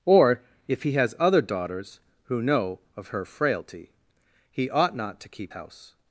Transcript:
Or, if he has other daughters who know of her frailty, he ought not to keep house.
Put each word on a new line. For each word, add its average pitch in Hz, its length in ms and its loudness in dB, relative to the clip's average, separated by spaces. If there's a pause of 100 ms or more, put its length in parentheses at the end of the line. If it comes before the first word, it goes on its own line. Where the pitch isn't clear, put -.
Or, 151 360 6 (260)
if 131 160 -4
he 143 100 -2
has 127 260 0
other 180 220 4
daughters 92 580 -8 (260)
who 123 160 -4
know 113 380 -2 (180)
of 101 120 -16
her 98 160 -6
frailty, 95 680 -6 (580)
he 131 200 -4
ought 156 260 0
not 104 260 -8
to - 80 -20
keep - 240 -12
house. - 440 -18 (160)